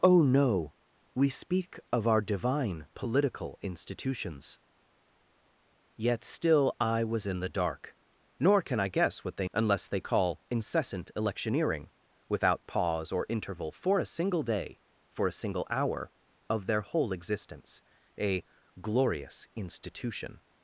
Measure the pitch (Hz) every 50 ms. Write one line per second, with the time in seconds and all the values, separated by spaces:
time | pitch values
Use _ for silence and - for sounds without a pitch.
0 | - 185 180 175 151 131 127 139 143 131 107 90 80 80 _ _ _ _ _ _
1 | _ _ _ 127 139 139 - - - _ 180 185 180 _ - - _ _ - 117
2 | 104 117 110 110 104 - 104 92 95 123 135 151 135 104 85 80 76 _ _ -
3 | - 117 113 139 143 131 - - 92 71 - _ - 95 87 - - - 95 -
4 | - 131 131 - - 90 78 67 - - - - _ _ _ _ _ _ _ _
5 | _ _ _ _ _ _ _ _ _ _ _ _ _ _ _ _ _ _ _ -
6 | 110 117 120 113 - - - - - 165 160 147 139 131 - _ 117 113 113 113
7 | 117 110 113 110 95 98 92 90 90 92 - 98 90 82 71 - - - - _
8 | _ _ _ _ _ _ _ _ 131 180 208 196 - - 131 110 98 98 - 160
9 | 170 - - - - 92 - - 95 90 - - 113 104 98 95 - - - 98
10 | - - 120 107 92 90 85 - _ _ 123 117 107 - - 165 - - - 92
11 | 87 - - 104 110 104 - - - 117 113 156 165 117 82 73 73 - _ _
12 | _ _ _ _ _ _ 104 98 101 92 90 - _ - - 107 90 85 82 80
13 | 80 - 95 90 - - 117 110 - - 92 82 82 78 - - - 180 202 185
14 | 123 - - - 170 196 180 165 135 113 110 98 78 65 67 _ _ _ _ _
15 | _ _ - - 101 90 - - - 104 92 92 - - 117 127 143 123 80 65
16 | - - _ _ _ _ _ _ _ _ 113 107 95 98 110 107 104 - - 165
17 | 139 104 95 87 85 - 107 95 - - 78 71 - - - - _ _ _ _
18 | _ _ _ - 104 101 95 92 - _ _ _ _ _ _ - 90 107 107 123
19 | 135 117 87 73 69 - - - - _ _ 113 98 87 - - - - _ -
20 | - 120 - - - - - - _ _ _ _